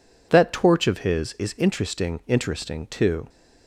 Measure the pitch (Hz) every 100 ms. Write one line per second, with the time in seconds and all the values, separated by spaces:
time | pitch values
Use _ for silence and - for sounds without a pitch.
0 | _ _ _ 165 165 - 180 170 - 95
1 | 98 82 78 - 101 - 185 - 104 -
2 | 87 85 - 123 - 80 - 80 78 -
3 | 104 80 - _ _ _